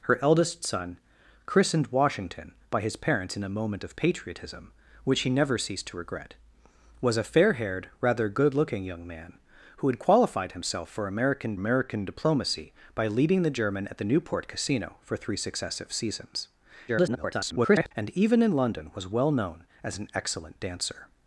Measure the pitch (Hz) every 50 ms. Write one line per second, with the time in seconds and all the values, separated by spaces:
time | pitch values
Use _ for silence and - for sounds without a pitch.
0 | - - 123 - 135 147 160 165 170 165 - - - - - 92 90 87 87 -
1 | _ _ _ _ _ - _ _ _ - - 190 190 - - 160 139 110 120 131
2 | 143 143 - - 98 87 - - - - _ _ _ _ - 113 101 110 - -
3 | - - 147 101 92 92 - 104 101 95 98 107 110 107 101 95 - 85 - -
4 | - 165 175 - - - 85 - - - - - - - _ _ _ _ - -
5 | - 135 135 - - 131 127 139 147 139 123 104 - - 101 - - - - 87
6 | 82 - 92 80 76 - - _ - _ _ _ _ - _ _ _ - - -
7 | - 123 110 113 104 - - 160 185 220 185 120 113 98 92 92 95 - - _
8 | - 123 120 117 113 104 101 127 139 147 131 139 156 151 127 101 95 92 87 85
9 | 85 87 85 80 82 85 - - _ _ - - - - - - - 135 120 -
10 | - - 190 240 240 - - 101 92 92 - 90 85 - - 92 85 - - -
11 | 104 98 98 110 127 139 135 - - 117 104 92 98 110 123 131 123 - - 107
12 | 98 87 - - - 156 160 131 98 - - - 78 - _ - - - - -
13 | 110 107 104 120 147 160 190 190 175 156 135 120 110 104 98 98 98 - - -
14 | 107 101 131 175 - - - 90 - - - - - - 143 117 90 - - _
15 | _ - 110 - - - 104 92 - 95 - - 98 85 - - - - - -
16 | - 107 95 - - _ _ - - _ _ _ _ _ - - - - 117 110
17 | 180 - 226 - - 92 - 107 - - - 120 117 - 214 - - - _ -
18 | 107 101 - 175 208 214 240 233 233 220 175 139 127 120 101 - 76 82 - 104
19 | 92 92 104 120 135 156 151 123 101 87 80 82 - _ _ _ - 110 92 98
20 | 101 - - 95 - - - 92 80 80 - _ - 92 87 87 - - - -
21 | - _ _ _ _